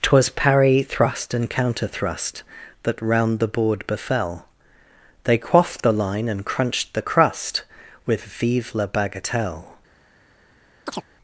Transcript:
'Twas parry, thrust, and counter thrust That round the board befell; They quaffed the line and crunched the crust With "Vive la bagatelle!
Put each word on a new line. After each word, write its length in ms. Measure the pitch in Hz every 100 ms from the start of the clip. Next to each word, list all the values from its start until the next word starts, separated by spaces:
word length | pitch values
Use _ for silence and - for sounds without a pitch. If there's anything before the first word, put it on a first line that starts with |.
'Twas 260 | - 135 123
parry, 520 | - 143 139 135 131
thrust, 520 | 135 - 123 - -
and 160 | 120 117
counter 380 | - 123 117 107
thrust 540 | - 95 - - - - - - _
That 160 | - -
round 380 | 110 113 113 113
the 80 | 110
board 380 | 117 110 101
befell; 600 | - 107 - 127 87 85 - _ _ _ _ _ _ _
They 120 | - 117
quaffed 460 | - 170 175 -
the 100 | 120
line 340 | 107 98 101 117
and 160 | 98
crunched 520 | 101 - 123 - -
the 80 | -
crust 580 | - - 156 - - - - - - - -
With 160 | 110
"Vive 500 | - - 120 123 113
la 140 | 110 98
bagatelle! 920 | 107 101 95 - 120 104 80 - - _ _ _ _ _ _ _ _ _ _ - - - _